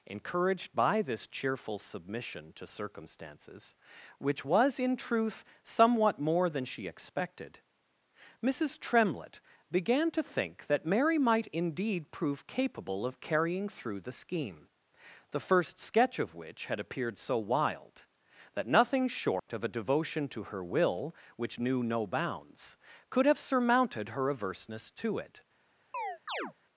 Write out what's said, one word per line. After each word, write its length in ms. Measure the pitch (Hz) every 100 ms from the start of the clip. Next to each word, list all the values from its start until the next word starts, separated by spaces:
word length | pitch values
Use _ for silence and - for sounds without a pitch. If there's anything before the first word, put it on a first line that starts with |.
Encouraged 680 | - 104 - 175 185 190 -
by 280 | - 127 214
this 260 | 156 113 -
cheerful 500 | - 135 135 - 104
submission 760 | - 101 85 113 117 - 78
to 120 | -
circumstances, 1080 | 90 - 104 - 80 - 78 76 - 101 - _ - - - -
which 260 | 139 143
was 360 | 139 180 269 -
in 160 | 254
truth 480 | 254 - 226 220 - - -
somewhat 540 | - - 233 240 214 -
more 320 | 151 165 180
than 160 | 147
she 220 | 127 - 90
expected, 720 | - - - 180 - 73 - _ _ _ _ _ _ - _
Missus 380 | 233 262 302 -
Tremlett 640 | - 233 208 95 - - _ - _
began 400 | 175 165 277 330
to 120 | 320
think 420 | - - 87 -
that 220 | - 147 160
Mary 320 | 208 302 320
might 280 | 247 226 220
indeed 640 | 165 175 151 220 180 147
prove 360 | - 151 143 -
capable 580 | - 262 - 95 98
of 140 | 120 -
carrying 500 | - 156 165 180 202
through 320 | - 120 101
the 100 | 104
scheme, 560 | - - 175 120 78 73 _ _ _ - - _
the 100 | 143
first 400 | - 185 165 -
sketch 380 | - 214 247 -
of 160 | 104
which 320 | 82 80 -
had 140 | - 107
appeared 400 | 101 - 120 104
so 180 | - 123
wild, 680 | 104 135 139 76 - - - _ _ - -
that 140 | - 101
nothing 400 | 165 240 262 254
short 460 | - - 92 _
of 100 | 110
a 80 | 110
devotion 560 | 117 107 143 160 160 143
to 140 | 113
her 180 | 98 98
will, 500 | 87 127 156 90 143 - -
which 240 | - 117 -
knew 240 | 123 131
no 240 | 117 117 104
bounds, 680 | 127 170 87 73 80 - - - - _
could 160 | 254
have 140 | 269 294
surmounted 680 | - 262 240 247 254 117 104
her 200 | 117 135
averseness 600 | 135 101 92 - 110 -
to 300 | - 226 139
it. 240 | 76 - _ _ _ _ _ 480 427 339 - 554 294 - _